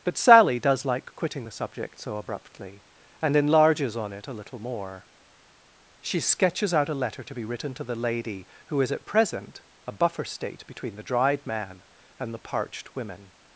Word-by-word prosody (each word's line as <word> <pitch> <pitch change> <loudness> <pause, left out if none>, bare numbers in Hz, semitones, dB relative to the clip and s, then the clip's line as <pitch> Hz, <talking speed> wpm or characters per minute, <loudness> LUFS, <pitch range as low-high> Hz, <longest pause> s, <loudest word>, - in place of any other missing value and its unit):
But 180 - -2
Sally 225 - +10
does 135 +1 +2
like 125 -1 -3
quitting 145 -6 -5
the 115 - -12
subject - - -8
so 105 - -7
abruptly, 100 -1 -11 0.4
and 150 -2 +1
enlarges 150 -4 +5
on 105 -3 -5
it 100 +1 -12
a 135 - -8
little 110 +3 -12
more. 100 -5 -8 0.9
She - - -2
sketches 185 +1 +2
out 150 -2 +3
a 155 - -2
letter 135 -2 -4
to 135 - -13
be 120 - -6
written 120 +5 -6
to - - -7
the 120 0 -5
lady 115 -5 -4 0.2
who 145 - -2
is 130 -2 +1
at - - -5
present 220 -1 0 0.2
a - - -7
buffer - - 0
state - - -8
between 100 - -10
the 105 - -12
dried 135 +4 +1
man 100 -4 -6 0.4
and 115 -3 -6
the - - -9
parched - - -6
women. 100 -1 -10
125 Hz, 185 wpm, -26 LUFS, 105-145 Hz, 0.9 s, Sally